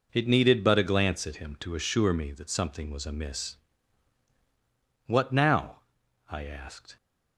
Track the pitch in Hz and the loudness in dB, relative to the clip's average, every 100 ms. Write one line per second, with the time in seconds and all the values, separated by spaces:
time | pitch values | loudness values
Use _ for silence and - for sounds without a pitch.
0 | _ 120 117 127 123 123 104 104 92 98 | _ -2 2 4 6 6 6 4 4 2
1 | 98 87 - 78 78 73 90 82 - 117 | 2 0 -8 -10 -12 -10 -8 -6 -2 0
2 | 104 85 73 71 73 - 82 - 76 71 | 2 0 -4 -10 -8 -4 -4 -6 -10 -8
3 | 76 76 73 - - - _ _ _ _ | -8 -8 -8 -8 -12 -14 _ _ _ _
4 | _ _ _ _ _ _ _ _ _ _ | _ _ _ _ _ _ _ _ _ _
5 | - 117 127 131 151 113 - - _ _ | 0 0 2 2 4 2 -2 -16 _ _
6 | _ _ _ 78 71 71 69 - - - | _ _ _ -10 -10 -12 -14 -18 -20 -20
7 | _ _ _ | _ _ _